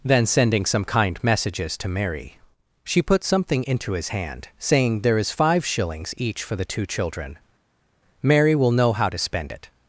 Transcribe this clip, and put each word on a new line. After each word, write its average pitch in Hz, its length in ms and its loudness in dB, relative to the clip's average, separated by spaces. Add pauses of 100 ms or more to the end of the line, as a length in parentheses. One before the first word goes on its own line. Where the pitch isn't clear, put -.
Then 127 220 4
sending 110 400 4
some 101 200 0
kind 101 380 0
messages 104 540 -2
to - 100 -8
Mary 92 500 -6 (460)
she - 200 0
put 190 200 0
something 165 420 0
into 123 260 -2
his 87 180 -4
hand, 85 400 -8 (100)
saying, 120 440 2
"There 110 180 2
is 104 140 -2
five 165 340 2
shillings 80 500 -4
each 117 280 -6
for 110 120 -6
the 92 80 -4
two 104 220 -4
children; 78 540 -6 (800)
Mary 151 320 4
will 131 200 4
know 120 200 4
how 104 160 0
to 87 80 -4
spend 78 360 -6
it." - 180 -16 (220)